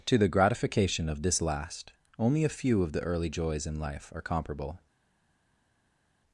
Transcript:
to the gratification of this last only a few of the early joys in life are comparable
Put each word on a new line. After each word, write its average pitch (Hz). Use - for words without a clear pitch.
to 131
the 104
gratification 95
of 73
this 87
last 76
only 135
a 147
few 113
of 80
the 82
early 85
joys 78
in 76
life 73
are 82
comparable 78